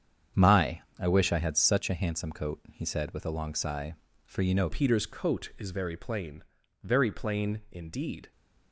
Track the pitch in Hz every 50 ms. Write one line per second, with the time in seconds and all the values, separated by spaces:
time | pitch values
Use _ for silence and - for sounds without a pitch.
0 | _ _ _ _ _ _ _ 98 92 95 104 95 78 65 82 85 - _ _ -
1 | 90 90 90 98 92 - 90 82 80 82 78 - - - 104 98 - - 87 -
2 | 92 85 82 - - 80 76 - 76 76 76 - _ - - - 82 - - 80
3 | 76 73 - 78 - 85 80 80 78 78 76 - - 78 73 73 71 78 82 _
4 | _ _ _ _ _ _ - - 95 92 92 98 92 80 - - 147 123 117 107
5 | - - - - - 175 131 - - - - - 107 95 90 95 92 87 82 -
6 | - - 113 104 90 76 71 76 - _ _ _ _ _ _ _ - 90 120 135
7 | 135 110 - - - 107 104 104 104 104 104 110 - - - 87 85 80 - 123
8 | 160 151 85 - - - _ _ _ _ _ _ _ _